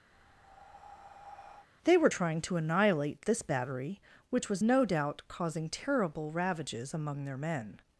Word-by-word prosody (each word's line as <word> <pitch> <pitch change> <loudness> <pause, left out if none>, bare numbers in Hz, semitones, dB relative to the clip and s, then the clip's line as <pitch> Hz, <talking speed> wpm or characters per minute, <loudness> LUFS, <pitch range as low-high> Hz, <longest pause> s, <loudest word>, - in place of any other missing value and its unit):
They 340 +3 +9
were 280 -8 +6
trying 165 -6 -1
to 180 +2 -2
annihilate 165 -2 +2
this 220 +2 +1
battery, 130 +8 -4 0.3
which 250 -1 0
was 205 0 -1
no 255 +4 +6
doubt 150 -6 -1
causing 165 -2 -4
terrible 165 - -2
ravages 160 - -3
among 145 -3 -5
their 135 -2 -7
men. 150 -7 -5
165 Hz, 130 wpm, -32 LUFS, 145-200 Hz, 0.3 s, They